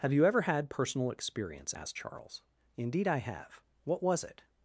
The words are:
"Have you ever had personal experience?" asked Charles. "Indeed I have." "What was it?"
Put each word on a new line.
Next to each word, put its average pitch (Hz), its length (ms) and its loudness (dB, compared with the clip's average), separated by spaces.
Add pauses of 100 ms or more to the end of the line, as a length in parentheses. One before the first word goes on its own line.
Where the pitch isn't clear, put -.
"Have 135 120 2
you 143 120 8
ever 220 160 6
had 147 300 0
personal 127 400 0
experience?" 76 640 -6
asked 73 220 -8
Charles. - 480 -12 (340)
"Indeed 131 320 0
I 147 120 2
have." 95 420 -8 (240)
"What 180 180 0
was 180 220 2
it?" - 160 -16 (220)